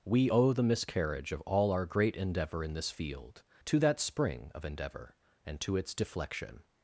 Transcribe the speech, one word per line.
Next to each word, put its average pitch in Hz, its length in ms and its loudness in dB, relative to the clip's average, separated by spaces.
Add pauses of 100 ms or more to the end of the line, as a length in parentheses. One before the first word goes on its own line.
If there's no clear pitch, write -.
We 123 280 4
owe 123 240 6
the 123 100 2
miscarriage 78 680 0
of - 80 -4
all 98 320 4
our 92 120 0
great 104 300 2
endeavor 85 480 -2
in 78 100 -4
this 78 160 -4
field, 67 540 -8 (220)
to 151 140 2
that 147 220 2
spring 67 520 -2
of 76 120 -8
endeavor, 73 500 -8 (300)
and 78 160 -8
to 98 160 -2
its - 180 -4
deflection. - 720 -6 (180)